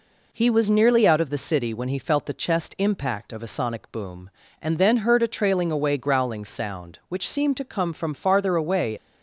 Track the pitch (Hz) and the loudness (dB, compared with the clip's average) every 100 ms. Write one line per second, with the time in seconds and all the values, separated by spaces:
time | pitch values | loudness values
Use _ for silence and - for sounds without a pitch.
0 | _ _ _ - 240 226 208 214 226 240 | _ _ _ 0 2 4 4 4 4 6
1 | 202 156 147 139 - 151 117 110 127 139 | 6 4 2 -4 0 0 0 -4 -4 -4
2 | - 151 - 135 - 165 - - 202 202 | 0 0 0 -6 -2 -2 -2 -2 -2 0
3 | 135 104 - 113 110 - 123 113 _ 113 | -4 -4 -8 -10 -8 -4 -4 -4 _ -8
4 | 98 90 92 _ _ _ 156 160 190 240 | -8 -10 -14 _ _ _ -4 2 2 2
5 | 208 240 226 - 202 190 175 156 143 143 | 2 2 0 0 0 2 0 0 0 0
6 | 143 135 127 107 104 - 107 95 87 - | 0 0 0 -4 -8 -6 -6 -6 -10 -20
7 | _ 185 - - 294 269 254 - 175 160 | _ -6 -4 -2 0 -2 -4 -4 -4 -2
8 | 160 143 190 196 190 170 156 185 123 107 | -6 -2 2 2 2 0 0 0 0 -4
9 | _ _ | _ _